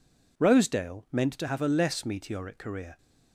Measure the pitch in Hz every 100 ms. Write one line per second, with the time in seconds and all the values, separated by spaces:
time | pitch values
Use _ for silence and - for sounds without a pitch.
0 | _ _ _ _ 170 262 202 104 87 95
1 | _ 123 135 - 147 135 147 147 170 -
2 | 117 101 - 101 92 - 110 98 87 -
3 | _ _ _